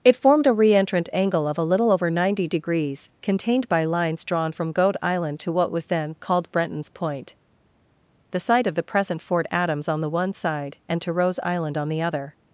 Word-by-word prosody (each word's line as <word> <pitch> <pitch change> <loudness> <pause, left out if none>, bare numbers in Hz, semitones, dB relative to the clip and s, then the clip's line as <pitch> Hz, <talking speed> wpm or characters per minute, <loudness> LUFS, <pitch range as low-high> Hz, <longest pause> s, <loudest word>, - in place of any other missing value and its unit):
It 250 0 +9
formed 280 +3 +5
a 260 - +7
re 215 -1 +6
entrant 195 -3 +2
angle 190 -5 +1
of 150 +3 -3
a - - +2
little 190 +7 +3
over 180 -3 +3
ninety 180 +2 +1
degrees, 160 -3 -3
contained 235 +5 0
by 165 -2 +2
lines 165 0 -1
drawn 165 -2 -1
from 160 0 -5
Goat 185 +4 +3
Island 170 -5 -2
to 170 - -3
what 175 0 +1
was 165 -1 -3
then 160 -3 -2
called 180 +1 -1
Brenton's 165 -3 -3
Point, 150 -6 -7 1.0
the 180 - -1
site 235 +5 +3
of 185 - -1
the 170 - +1
present 190 -4 -1
Fort 175 -2 -1
Adams 160 -3 -1
on 155 -1 -1
the 155 - -2
one 175 +4 -1
side, 150 -6 -5
and 165 0 -2
to 175 - -2
Rose 180 +1 +1
Island 165 -4 -3
on 150 0 -2
the 155 0 -2
other. 150 -4 -4
170 Hz, 210 wpm, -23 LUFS, 160-190 Hz, 1.0 s, It